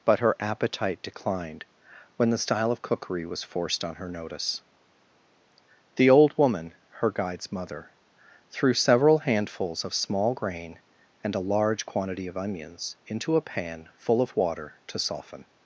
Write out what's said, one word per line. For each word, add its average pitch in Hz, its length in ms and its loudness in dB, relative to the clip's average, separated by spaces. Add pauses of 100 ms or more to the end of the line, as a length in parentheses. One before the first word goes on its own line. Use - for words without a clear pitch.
But 107 140 6
her 117 200 4
appetite 104 600 -4
declined 90 640 -8 (520)
when 117 140 4
the 117 60 2
style 113 340 0
of 117 100 -4
cookery 90 440 -4
was 87 180 -8
forced - 400 -4
on 85 120 -8
her 90 140 -10
notice. 82 520 -8 (1300)
The 131 140 8
old 143 280 8
woman, 92 360 2 (260)
her 113 120 2
guide's 90 400 -6
mother, 87 420 -8 (580)
threw 131 220 2
several 139 460 6
handfuls 104 640 -2
of 92 100 -6
small 104 400 0
grain 85 460 -8 (440)
and 104 120 -4
a 95 120 -2
large 107 380 2
quantity 95 420 -4
of 90 100 -8
onions 90 580 -8 (100)
into 110 300 -2
a 160 60 4
pan 82 540 -8
full 117 260 2
of 123 140 -2
water 80 520 -2
to - 120 -8
soften. 69 460 -8 (200)